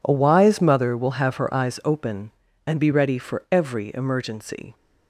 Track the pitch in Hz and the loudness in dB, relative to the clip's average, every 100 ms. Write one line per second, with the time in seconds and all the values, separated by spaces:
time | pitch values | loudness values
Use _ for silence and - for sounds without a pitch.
0 | - 143 139 175 208 208 170 135 123 120 | 0 2 4 6 6 4 2 4 0 -2
1 | 127 127 131 - 135 131 127 - 147 151 | -4 0 -2 -2 -4 -2 -4 -4 -2 -2
2 | 120 101 110 _ _ _ - 156 151 143 | -4 -6 -10 _ _ _ -6 0 2 2
3 | 139 127 - 127 _ 185 147 120 104 - | 0 -2 -6 -10 _ 0 0 -6 -6 -6
4 | 131 127 120 107 - - - - _ _ | -4 -4 -6 -12 -12 -12 -14 -20 _ _